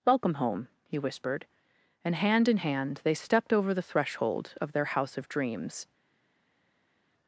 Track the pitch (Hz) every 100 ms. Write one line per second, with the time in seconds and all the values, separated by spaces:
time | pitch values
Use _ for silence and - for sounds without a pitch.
0 | - 254 185 143 123 98 120 _ _ 151
1 | 135 - 127 143 - _ _ _ _ _
2 | 175 165 202 226 233 214 160 139 135 139
3 | 160 156 - 226 - 214 196 185 - 156
4 | 143 - 113 - - - 147 147 143 139
5 | 135 - 131 147 127 90 78 - - _
6 | _ _ _ _ _ _ _ _ _ _
7 | _ _